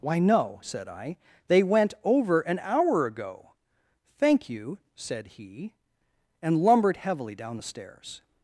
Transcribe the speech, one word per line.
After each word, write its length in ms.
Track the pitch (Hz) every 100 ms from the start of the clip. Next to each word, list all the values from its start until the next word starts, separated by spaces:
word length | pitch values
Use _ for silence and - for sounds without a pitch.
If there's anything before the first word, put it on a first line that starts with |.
"Why, 160 | 135 170
no," 400 | 185 220 110 101
said 240 | - 110 95
I. 300 | 90 120 180 _ _
"They 160 | _ 180
went 320 | 190 214 214 -
over 380 | 196 269 214 165
an 160 | 170 175
hour 480 | 190 254 339 202
ago." 460 | 123 110 98 95 - _ _ _ _ _ _ _
"Thank 320 | 285 285 -
you," 300 | 113 110 196 _
said 420 | - - 117 101 -
he, 380 | 98 104 214 _ _ _ _ _ _ _
and 220 | 160 165
lumbered 340 | 196 240 202 -
heavily 380 | 196 165 113
down 220 | 104 113 117
the 60 |
stairs. 600 | - - 92 - - - _ _